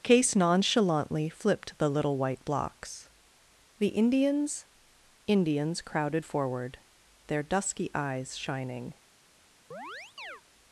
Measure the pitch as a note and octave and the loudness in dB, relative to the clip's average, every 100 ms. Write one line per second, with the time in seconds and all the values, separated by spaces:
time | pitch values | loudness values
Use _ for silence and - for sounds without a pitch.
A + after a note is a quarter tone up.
0 | - A#3+ B3+ G3+ F3 F3+ G3+ - F#3+ D#3 | 6 6 6 4 4 4 4 4 4 2
1 | - D#3 D#3 - G#3 E3+ - - D3+ C#3+ | 0 -2 -4 -2 0 0 -4 -2 0 2
2 | D3 C#3 C3+ B2+ - C#3 - - - - | 0 0 -2 -4 -4 -4 -4 -8 -16 -16
3 | - _ _ _ _ _ _ _ G#3 - | -20 _ _ _ _ _ _ _ -2 2
4 | A#3 C4 C#4 C#4+ D4 - - _ _ _ | 2 4 2 2 -2 -6 -12 _ _ _
5 | _ _ - G#3 D#3+ D3 D3+ F3 - D#3+ | _ _ 2 2 4 0 -2 -4 -4 -2
6 | D3 D#3+ - D3+ C3+ B2+ B2 - _ _ | -2 -2 -4 -4 -2 -4 -8 -12 _ _
7 | _ _ - D3+ D3 F#3+ - - F#3 D3 | _ _ -6 -4 -2 -2 -2 -6 -6 -4
8 | C#3+ C3 C3 - - C3+ C3 B2 B2+ - | -4 -6 -8 -10 -8 -6 -6 -8 -12 -16
9 | _ _ _ _ _ _ _ C#5+ - C#5+ | _ _ _ _ _ _ _ -14 -12 -14
10 | - - G#5 C5 _ _ _ | -16 -18 -16 -16 _ _ _